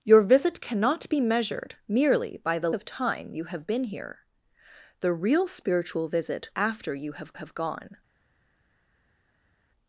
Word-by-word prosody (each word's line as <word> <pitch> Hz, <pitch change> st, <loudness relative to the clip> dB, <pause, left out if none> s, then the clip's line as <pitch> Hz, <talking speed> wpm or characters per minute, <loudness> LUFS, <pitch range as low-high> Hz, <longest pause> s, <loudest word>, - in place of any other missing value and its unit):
Your 220 Hz, -2 st, +10 dB
visit 275 Hz, -, +5 dB
cannot 240 Hz, +7 st, 0 dB
be 300 Hz, -3 st, +2 dB
measured 230 Hz, -2 st, 0 dB
merely 260 Hz, +7 st, +2 dB
by 165 Hz, +1 st, +1 dB
the 165 Hz, 0 st, 0 dB
of 215 Hz, -1 st, -4 dB
time 250 Hz, -2 st, -4 dB
you 160 Hz, +1 st, -6 dB
have 170 Hz, +1 st, -7 dB
been 245 Hz, +4 st, 0 dB
here. 210 Hz, -3 st, -9 dB, 0.8 s
The 180 Hz, -1 st, +1 dB
real 255 Hz, -, +2 dB
spiritual 175 Hz, -, -1 dB
visit 165 Hz, 0 st, -3 dB
after 215 Hz, -6 st, -1 dB
you 150 Hz, +1 st, -8 dB
have -, -, -14 dB
have -, -, -14 dB
gone. -, -, -6 dB
210 Hz, 140 wpm, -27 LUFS, 170-250 Hz, 0.8 s, Your